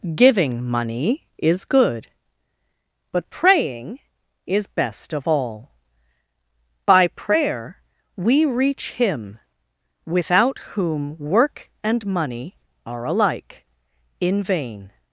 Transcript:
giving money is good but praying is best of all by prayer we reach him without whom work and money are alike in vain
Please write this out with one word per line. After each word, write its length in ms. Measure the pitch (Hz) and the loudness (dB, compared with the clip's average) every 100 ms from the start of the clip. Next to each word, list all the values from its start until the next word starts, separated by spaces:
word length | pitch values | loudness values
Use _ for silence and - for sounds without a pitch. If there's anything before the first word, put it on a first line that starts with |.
| 170 | -6
giving 480 | 156 254 214 143 120 | 6 6 6 0 -2
money 640 | 123 120 117 117 160 285 _ - | -2 -2 -2 -2 -2 -2 _ -2
is 260 | 156 185 | 0 0
good 460 | - 269 202 113 - _ _ _ _ _ _ _ _ _ _ | 2 2 2 0 -10 _ _ _ _ _ _ _ _ _ _
but 160 | 175 - | -6 -6
praying 720 | - 359 381 160 117 127 254 _ _ _ _ - | 0 4 4 0 -6 -10 -12 _ _ _ _ -4
is 200 | 196 202 | -2 -2
best 460 | - 123 - - | -2 -2 -4 -6
of 160 | 151 151 | -4 0
all 440 | 151 123 107 127 _ _ _ _ _ _ _ _ _ _ _ - | 0 0 -8 -16 _ _ _ _ _ _ _ _ _ _ _ 4
by 220 | 185 180 | 4 4
prayer 680 | - - 311 254 123 117 - _ _ _ - | -2 -2 0 0 -4 -10 -16 _ _ _ -4
we 300 | 185 277 311 | 2 2 2
reach 460 | 240 269 269 - | 2 0 -2 -10
him 480 | - 226 139 104 104 _ _ _ _ _ _ - | -2 0 0 -8 -14 _ _ _ _ _ _ -4
without 520 | 180 - 180 254 - | -2 2 2 2 -2
whom 580 | - 208 170 156 143 160 | -8 -4 -2 -2 -6 -8
work 500 | 147 196 294 - - _ | 0 2 2 -2 -20 _
and 240 | 208 233 208 | -2 -2 -2
money 480 | 190 143 117 151 _ _ _ - | -2 -4 -6 -10 _ _ _ -10
are 180 | 120 | -6
alike 600 | 120 196 196 117 _ - _ _ _ _ _ _ | -2 0 0 0 _ -20 _ _ _ _ _ _
in 240 | 175 202 | 0 0
vain 480 | 190 180 123 104 98 _ _ | 0 -2 -2 -10 -14 _ _